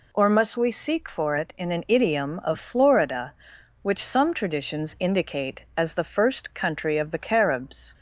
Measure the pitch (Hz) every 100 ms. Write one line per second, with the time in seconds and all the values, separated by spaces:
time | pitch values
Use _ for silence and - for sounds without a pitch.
0 | _ - 202 214 220 - 240 - - 320
1 | - - 151 147 165 - 175 170 170 240
2 | 208 147 143 165 - 156 - 247 277 240
3 | 143 127 127 _ - - - _ 196 202
4 | - 254 311 - 190 151 - 151 156 -
5 | 180 196 165 143 135 - - - 165 -
6 | 160 - 233 262 - - 180 151 160 151
7 | 151 160 - 226 196 131 131 - - -